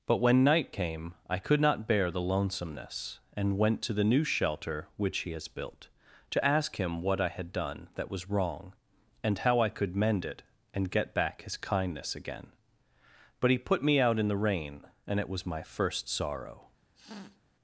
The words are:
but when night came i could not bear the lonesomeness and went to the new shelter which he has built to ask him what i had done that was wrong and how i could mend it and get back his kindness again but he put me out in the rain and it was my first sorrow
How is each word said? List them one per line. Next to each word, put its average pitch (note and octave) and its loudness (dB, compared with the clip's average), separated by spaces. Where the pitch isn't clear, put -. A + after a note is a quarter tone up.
but A2+ 4
when B2 6
night D3+ 4
came E2 -4
i F#2 0
could D3 2
not C#3+ 2
bear G2 2
the F2+ -2
lonesomeness F2+ -2
and G2+ 0
went G#2+ 4
to G#2+ -4
the G#2 2
new A#2+ 4
shelter D#2 -4
which G2 -2
he F2+ -6
has D#2+ -8
built - -10
to - 0
ask D3 0
him E2+ 0
what F#2+ 0
i F#2 0
had F2 -8
done D#2 -4
that - -6
was F#2 -6
wrong F2+ -2
and G#2+ 0
how B2 2
i A2 4
could F#2+ -2
mend G#2 2
it D2+ -10
and F#2+ 0
get - -2
back D#2+ -2
his - -10
kindness F#2 -4
again D2 -10
but B2+ 4
he B2+ 4
put - 0
me D3 4
out A#2 4
in G#2+ 2
the G2+ 2
rain E2 -2
and G2+ 0
it G2 -4
was F#2 -6
my D#2+ -4
first - -4
sorrow C2+ -6